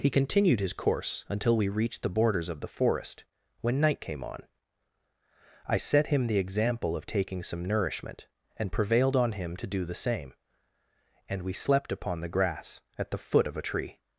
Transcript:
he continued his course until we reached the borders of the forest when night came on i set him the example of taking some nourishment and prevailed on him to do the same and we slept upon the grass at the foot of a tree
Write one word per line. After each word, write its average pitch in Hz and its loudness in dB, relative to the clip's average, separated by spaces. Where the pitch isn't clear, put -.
he 143 2
continued 143 4
his 95 -2
course - -2
until 110 2
we 104 2
reached 107 -2
the - -2
borders 98 2
of 76 -6
the - -6
forest - -2
when 123 0
night 151 0
came 69 -6
on 55 -8
i 104 2
set 147 2
him 135 2
the 110 2
example 95 0
of 80 -6
taking 92 -2
some 85 -4
nourishment 98 -2
and 104 -2
prevailed 120 4
on 120 2
him 87 -4
to - -6
do 95 -2
the 87 -6
same 87 -4
and 95 -4
we 92 -2
slept - 0
upon 92 -4
the 85 -6
grass 87 -2
at 98 -4
the 98 -2
foot - 2
of 76 -6
a 78 -4
tree - -6